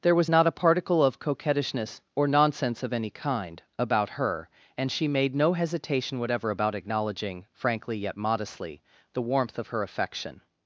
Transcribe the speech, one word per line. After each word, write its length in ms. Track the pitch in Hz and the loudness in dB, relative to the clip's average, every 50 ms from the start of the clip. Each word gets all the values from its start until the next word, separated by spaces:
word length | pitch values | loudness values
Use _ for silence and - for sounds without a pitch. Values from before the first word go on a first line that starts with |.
There 140 | - 175 175 | 4 6 4
was 160 | 170 165 160 | 6 4 6
not 180 | 160 160 160 | 6 6 6
a 40 | 165 | 4
particle 520 | - - - 165 165 175 - - 180 165 147 | 2 4 4 4 4 4 2 2 4 4 4
of 160 | 135 120 _ | 4 2 _
coquettishness, 800 | - 151 139 - - 156 143 143 135 - - 127 110 110 - - _ _ _ | -4 -4 -4 -2 0 0 0 0 0 -2 -4 -4 -4 -6 -8 -18 _ _ _
or 100 | 143 147 | 0 2
nonsense 560 | 143 139 147 151 151 143 - 143 123 117 - - | 4 6 4 4 4 2 0 -4 -4 -2 -4 -6
of 100 | 117 123 | -4 -4
any 160 | 117 113 107 | -4 -4 -6
kind, 520 | _ - - 147 131 113 95 85 82 - _ _ _ | _ -6 -4 -2 -2 -2 -4 -6 -12 -16 _ _ _
about 320 | - 123 110 120 107 104 - | -4 -2 0 2 0 0 -2
her, 360 | - - 139 107 87 80 82 _ _ _ _ _ _ | -2 -4 -2 -2 -2 -4 -8 _ _ _ _ _ _
and 140 | - 135 135 | -4 -4 -4
she 160 | - - 160 | -2 -2 -2
made 280 | 147 143 135 135 135 127 | 0 2 2 0 0 2
no 180 | 143 147 165 180 | 2 2 2 2
hesitation 680 | 170 175 156 170 151 - - 147 131 127 - 135 123 | 0 -2 -2 -2 -6 -2 -2 -2 -2 -2 -2 -4 -4
whatever 320 | 120 117 120 117 113 110 | -2 -2 -2 -2 0 -2
about 240 | 104 92 107 107 101 | 0 0 0 0 0
acknowledging, 720 | 101 85 101 110 110 107 107 101 - 107 101 92 90 90 _ | -4 -6 -2 -2 -2 0 -2 -4 -4 -6 -6 -6 -8 -12 _
frankly 460 | _ _ - 123 117 110 - - 113 | _ _ -2 -2 -2 -2 -4 -6 -6
yet 180 | 104 98 98 - | -4 -4 -6 -6
modestly, 680 | 101 104 107 113 107 107 - - - 95 82 73 - _ _ _ _ _ _ _ | -2 -2 0 0 0 -2 -8 -8 -10 -10 -10 -10 -14 _ _ _ _ _ _ _
the 80 | 131 120 | -4 -2
warmth 340 | 117 131 135 127 113 - | 0 0 0 0 -2 -4
of 120 | - 113 - | -8 -8 -4
her 120 | - 110 | -4 -4
affection. 600 | 101 - - - 98 - - - - 80 - 95 _ _ _ _ _ | -4 -4 -2 -4 -4 -4 -4 -10 -10 -10 -12 -14 _ _ _ _ _